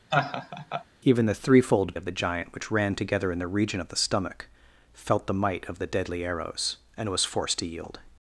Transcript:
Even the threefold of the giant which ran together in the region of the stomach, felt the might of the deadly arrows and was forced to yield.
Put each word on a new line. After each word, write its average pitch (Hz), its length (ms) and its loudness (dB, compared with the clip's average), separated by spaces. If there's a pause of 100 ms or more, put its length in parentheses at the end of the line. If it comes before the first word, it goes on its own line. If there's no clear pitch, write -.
(1040)
Even 120 200 6
the 104 80 2
threefold 117 640 4
of 85 120 -8
the 90 60 -4
giant 87 420 -4
which - 180 -8
ran 101 240 2
together 98 360 0
in 87 80 -2
the 87 80 -2
region 101 320 0
of 82 100 -8
the - 60 -12
stomach, - 540 -2 (440)
felt - 340 0
the 104 60 -2
might 98 360 0
of 90 100 -10
the 92 80 -4
deadly 87 380 -2
arrows 85 520 -4 (200)
and 110 120 -4
was 92 140 0
forced - 360 -2
to 92 80 -6
yield. 82 320 -10 (220)